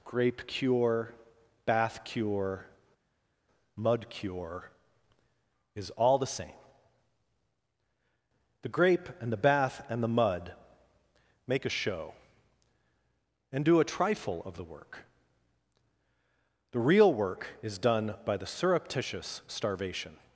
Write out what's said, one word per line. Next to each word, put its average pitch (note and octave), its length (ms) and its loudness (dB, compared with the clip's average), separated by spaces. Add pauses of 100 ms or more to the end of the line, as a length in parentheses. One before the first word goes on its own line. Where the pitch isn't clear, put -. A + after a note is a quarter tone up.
Grape B2 440 0
cure, A#2+ 640 0 (520)
bath A2+ 380 0
cure, G2 640 -4 (1080)
mud A2+ 320 0
cure F2+ 640 -10 (1040)
is F#2+ 160 -10
all B2+ 280 4
the B2+ 80 0
same. D2+ 260 -10 (2000)
The A#2+ 60 -8
grape F3 400 2 (120)
and A#2 100 -4
the A2 60 -2
bath C#3 520 2
and A#2 140 -2
the A2+ 60 2
mud G2+ 460 2 (920)
make C3 180 0
a C3 40 -2
show E2 460 -4 (1400)
and C#3 140 -2
do E3 160 8
a D3 40 4
trifle F3 600 -2
of F#2 140 -12
the F#2 60 -10
work D#2+ 420 -16 (1700)
the B2 80 -2
real F3+ 340 8
work G2+ 340 -4 (140)
is G#2 160 -8
done A2 460 2
by G#2 140 0
the F#2+ 80 -8
surreptitious - 1000 -4
starvation. F#2 680 -6 (200)